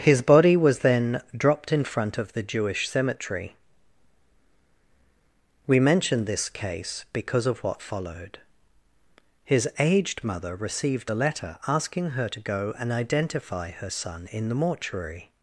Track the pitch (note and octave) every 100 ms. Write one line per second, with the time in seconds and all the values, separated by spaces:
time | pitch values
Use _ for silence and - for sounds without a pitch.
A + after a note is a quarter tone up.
0 | - C3 B2 D3 F3 F3 D#3 B2 C3+ B2
1 | A#2+ B2 - A#2 C#3 D3 - D#3 C3 -
2 | G#2+ A2+ G#2+ A#2 G#2 A2+ G#2 F#2+ - C3+
3 | C3 - - F#2 F2+ _ _ _ _ _
4 | _ _ _ _ _ _ _ _ _ _
5 | _ _ _ _ _ _ - C3 C3+ F3+
6 | - B2 G#2 G2 - - G2 F2 F2+ -
7 | - A#2 - B2+ B2 A2+ G2 - - G2+
8 | F2+ E2+ F#2 - _ _ _ _ _ _
9 | _ _ _ _ - C3+ C#3 - D3 G3
10 | F3 - A2+ F2+ F2 F#2 G#2 - C#3+ C3
11 | - A2 D3 - E2+ D#2+ - D3+ - F3
12 | F3 B2+ A#2 A2+ G#2+ G2+ G2+ - A#2+ A#2+
13 | A#2 D3 D#3+ D3+ - F2+ E2+ - G2 -
14 | F#2 E2 F2 A2 A2 B2 F3 D#3+ - G2
15 | D#2+ E2+ - _